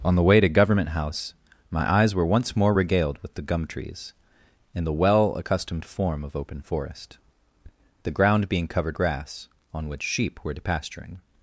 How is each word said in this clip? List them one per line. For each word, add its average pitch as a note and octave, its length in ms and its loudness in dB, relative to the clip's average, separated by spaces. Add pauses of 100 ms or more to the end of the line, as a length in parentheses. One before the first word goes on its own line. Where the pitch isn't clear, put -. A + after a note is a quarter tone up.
On F2+ 120 4
the F2 80 4
way G2 160 8
to F#2+ 100 4
Government G2 400 4
House, D2+ 460 -6 (340)
my D#2+ 180 -2
eyes G#2 280 4
were F2 100 2
once G#2+ 300 0
more G#2 180 4
regaled F2 460 2
with - 160 -14
the - 80 -8
gum E2 260 -2
trees, - 460 -12 (600)
in E2+ 120 -2
the D#2 80 -2
well G2+ 420 4
accustomed E2+ 480 -4
form D#2+ 400 -4
of D2 140 -8
open C#2+ 240 -8
forest, - 560 -8 (840)
the E2 80 -4
ground G2+ 360 4
being F2 180 0
covered D#2+ 320 -4
grass, D2+ 540 -4 (260)
on D#2 140 -6
which D2 160 -8
sheep - 400 -4
were D2+ 120 -6
depasturing. - 640 -6 (240)